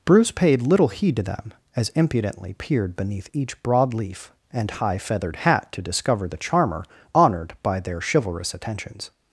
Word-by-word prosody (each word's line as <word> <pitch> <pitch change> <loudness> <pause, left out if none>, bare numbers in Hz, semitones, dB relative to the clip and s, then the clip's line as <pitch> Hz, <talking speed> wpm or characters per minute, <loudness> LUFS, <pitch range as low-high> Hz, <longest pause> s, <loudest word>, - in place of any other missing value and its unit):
Bruce 215 +7 +7
paid 145 -8 +4
little 180 +10 +5
heed 190 -6 0
to 110 - -1
them 105 +3 -9 0.2
as 115 -4 0
impudently 115 - -1
peered 100 - -2
beneath 100 +1 -6
each 135 -3 -5
broad 125 +1 +3
leaf 100 -5 -7 0.2
and 110 -5 -3
high - - -2
feathered - - -4
hat - - +3
to - - -8
discover 95 +3 -1
the 75 -2 -10
charmer - - +1 0.3
honored 80 -2 +4
by 95 -2 -1
their 90 -2 -7
chivalrous 90 -1 0
attentions. 100 +1 -9
110 Hz, 165 wpm, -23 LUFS, 95-130 Hz, 0.3 s, Bruce